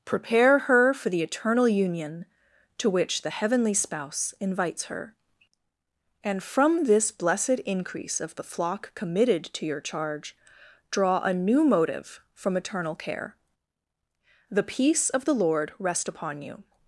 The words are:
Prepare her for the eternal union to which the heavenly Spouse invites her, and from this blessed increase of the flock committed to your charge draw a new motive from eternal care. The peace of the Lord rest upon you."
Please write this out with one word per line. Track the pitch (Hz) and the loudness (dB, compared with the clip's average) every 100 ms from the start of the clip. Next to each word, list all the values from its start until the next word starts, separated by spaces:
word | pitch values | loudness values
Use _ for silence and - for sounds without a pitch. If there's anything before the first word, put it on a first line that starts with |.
Prepare | - 208 - 226 254 277 | -2 -4 2 4 6 4
her | 277 247 254 | 4 4 4
for | 269 202 | 2 -2
the | 180 | -2
eternal | 160 - 220 233 247 | -4 -4 0 2 4
union | 196 190 170 151 165 - _ _ _ _ - | 2 0 -2 -8 -10 -16 _ _ _ _ -2
to | 220 | 0
which | 185 170 - | 2 0 -2
the | 156 | -6
heavenly | - 214 247 226 | -4 0 2 2
Spouse | 196 - 156 139 - - - | 0 -2 -6 -8 -6 -8 -4
invites | 196 185 180 - | -4 -2 -2 -4
her, | - - 214 _ _ _ _ _ _ _ _ _ _ _ | -10 -10 -10 _ _ _ _ _ _ _ _ _ _ _
and | 208 190 | -4 -4
from | - - 294 339 | -2 2 4 4
this | 269 208 214 | 4 4 2
blessed | - 170 190 - 254 | -2 0 0 0 -2
increase | - 190 180 - - - | 0 -4 -4 -8 -6 -6
of | 160 | -6
the | - | -10
flock | - - 170 202 - | -10 -4 -2 -4 -10
committed | - 175 175 254 170 | -8 -4 2 2 2
to | - - | -2 -8
your | 156 143 | -6 -6
charge | - 160 156 151 - _ - - - _ _ | -6 -6 -6 -6 -12 _ -20 -20 -20 _ _
draw | - 185 185 | 0 2 2
a | 190 | 2
new | 180 185 262 | 0 4 4
motive | 311 185 160 - - - _ | 6 4 2 -2 -10 -20 _
from | _ 196 185 | _ -2 -2
eternal | - 196 165 | -4 -6 -6
care. | 160 - - - - _ _ _ _ _ _ _ _ _ _ _ | -6 -8 -8 -10 -14 _ _ _ _ _ _ _ _ _ _ _
The | 202 | -2
peace | 202 - 269 320 - | 0 2 2 2 0
of | 269 | 0
the | 285 | 0
Lord | 269 170 156 151 - | 2 2 2 -2 -4
rest | 185 170 - | -4 -4 -6
upon | - 160 147 | -8 -10 -10
you." | 143 - - _ | -14 -16 -20 _